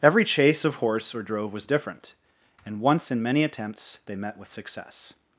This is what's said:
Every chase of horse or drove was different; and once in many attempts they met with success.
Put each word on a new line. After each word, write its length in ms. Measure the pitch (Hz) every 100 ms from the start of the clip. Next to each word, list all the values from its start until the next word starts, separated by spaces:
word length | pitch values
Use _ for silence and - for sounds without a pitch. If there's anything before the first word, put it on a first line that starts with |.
Every 220 | 147 202
chase 400 | 208 - 143 151
of 100 | 156
horse 380 | - 117 110 -
or 80 | 117
drove 320 | 107 110 107
was 140 | 104 -
different; 480 | 147 104 80 - _ _ _ _ _
and 160 | 107 107
once 300 | 123 160 -
in 100 | 123
many 220 | 113 143
attempts 560 | 151 - 107 107 - - -
they 80 |
met 200 | 98 101
with 140 | 101 95
success. 680 | - - - - - - - _